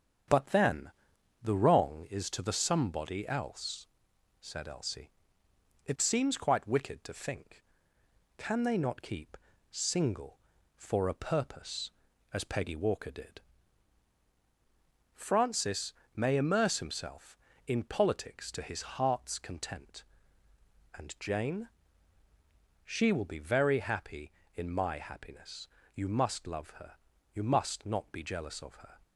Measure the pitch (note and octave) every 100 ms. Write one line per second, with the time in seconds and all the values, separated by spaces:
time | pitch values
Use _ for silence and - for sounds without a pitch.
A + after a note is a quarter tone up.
0 | _ _ _ C#3 - G3 E3+ D2+ C2+ _
1 | _ _ _ _ G#2+ G2 B2+ D#3 D2 D2+
2 | E2+ G2 F#2 - F#2+ - - E3+ A2 D#2
3 | D#2 F#2 - C#3 D2 - - - - _
4 | _ _ _ _ - - D2+ C2+ - -
5 | C#2 _ _ _ _ _ _ _ - C3
6 | - A#3 C4+ B3+ - B2+ - C3+ - -
7 | - - - C3 - - _ _ _ _
8 | _ _ _ - - A3+ A#3+ A3 C3+ -
9 | - F2+ D2 - _ _ _ - - F3
10 | D3 F#2+ C#2 - _ _ _ _ - G#2
11 | F#2 - - D#3+ - - - - - _
12 | _ _ _ G2+ - - F2 D#2 G#2 G2
13 | - C#2+ - - _ _ _ _ _ _
14 | _ _ _ _ _ _ _ _ _ _
15 | _ _ - G3+ B3 G#3+ G2+ G2 - -
16 | _ - A#2+ C#3 D3 G3+ A3+ - D#2 -
17 | C#2+ C#2 - - _ _ - A#2+ G#2+ -
18 | G3+ - - - - - - E2+ - -
19 | C3 B2 - - - F2 - E2+ D2 -
20 | - - _ _ _ - - _ - -
21 | D2 - - G2+ A#2+ F#3 A#3 _ _ _
22 | _ _ _ _ _ _ _ _ - -
23 | A3+ E3 G2+ D#2+ D#2 B2+ C#3+ C#3 - G2+
24 | - D2+ D2+ _ _ - F2 F2 F#2 D2+
25 | - - - - - - - _ _ -
26 | G2 A2 B2 - F2+ D#2+ D#2 - - -
27 | _ _ _ G#2 G#2+ C3+ - - G2+ G#2
28 | - - D#2 F2+ D2+ - C#2+ - - -
29 | _